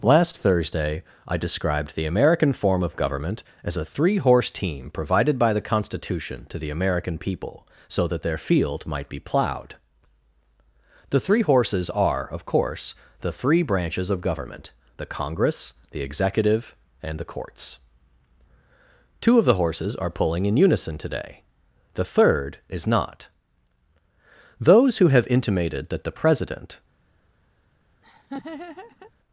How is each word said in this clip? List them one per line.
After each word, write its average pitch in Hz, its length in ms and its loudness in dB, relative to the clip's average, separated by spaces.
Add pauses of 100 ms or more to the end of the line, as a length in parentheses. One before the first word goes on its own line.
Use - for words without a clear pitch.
Last 151 320 4
Thursday 80 680 0 (240)
I 90 100 -2
described 73 580 -2
the 80 120 -2
American 139 460 2
form 95 280 0
of 87 140 -4
government 76 480 -4 (200)
as 82 140 -4
a 78 80 -4
three 190 320 0
horse 123 320 4
team 71 400 -8
provided 104 480 0
by 117 160 2
the 107 80 0
Constitution 90 880 -6
to - 80 -10
the 76 140 -6
American 87 480 -2
people - 480 -8 (200)
so 87 200 0
that 82 160 -4
their 80 160 -2
field 85 480 -2
might 71 220 -6
be 69 100 -10
plowed. 90 560 -4 (1400)
The 139 80 2
three 220 220 2
horses 120 500 2
are, 78 360 0
of - 180 -10
course, - 500 -4 (240)
the 90 120 -4
three 156 300 0
branches 92 480 -2
of 95 120 -2
government 71 500 -6 (260)
the 76 80 -8
Congress, 82 680 -4 (180)
the 76 100 -8
Executive 98 720 0 (280)
and 78 160 -6
the - 60 -6
courts. - 540 -10 (1400)
Two 247 180 6
of 208 80 4
the 120 100 6
horses 85 400 -2
are 87 140 -4
pulling 87 380 0
in 104 100 2
unison 135 400 2
today; - 460 -10 (500)
the 92 120 -2
third 80 520 2 (120)
is 90 180 -4
not. - 420 -2 (1300)
Those 220 380 8
who 180 120 6
have 131 200 6
intimated 90 600 0
that - 160 -4
the 80 120 -6
President - 640 -2 (2500)